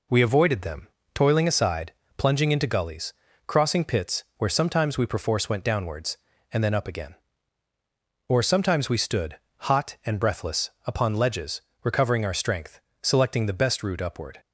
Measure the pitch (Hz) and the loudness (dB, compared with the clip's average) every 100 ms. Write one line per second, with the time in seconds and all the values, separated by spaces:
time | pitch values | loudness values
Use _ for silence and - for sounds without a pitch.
0 | _ 123 120 139 170 113 87 76 - _ | _ 4 6 6 4 2 -4 -10 -14 _
1 | _ - 143 156 165 - 104 82 80 _ | _ 2 4 6 2 2 0 -2 -8 _
2 | _ - 135 139 151 147 139 104 85 78 | _ 0 0 2 2 2 0 -2 -2 -8
3 | - _ _ _ - 151 151 180 165 113 | -12 _ _ _ 0 2 2 0 0 -2
4 | 87 - - _ 107 - 165 165 151 131 | -2 -6 -8 _ -2 0 2 2 0 0
5 | 120 107 - 107 - 104 113 107 87 76 | -2 -2 0 -2 -2 -4 -2 -2 -4 -8
6 | - - _ _ _ 113 107 104 - 87 | -8 -10 _ _ _ 0 0 0 -4 -10
7 | 73 - _ _ _ _ _ _ _ _ | -12 -16 _ _ _ _ _ _ _ _
8 | _ _ - 123 113 190 190 165 127 117 | _ _ 0 0 2 0 2 0 0 -2
9 | - 104 80 - _ _ - 139 - - | 0 -2 -4 -10 _ _ 0 0 0 -10
10 | - 104 110 98 85 - - _ - - | -6 0 0 0 -6 -4 -6 _ -10 -2
11 | 117 107 123 98 73 - _ _ 117 - | -2 0 0 -2 -8 -10 _ _ -4 0
12 | 123 120 101 92 - 92 76 - _ _ | 2 2 0 -2 -2 -4 -8 -20 _ _
13 | - 135 127 123 107 92 131 - 104 87 | 0 2 2 0 -2 0 -2 0 -4 -4
14 | 87 - 73 - _ | -6 -6 -14 -14 _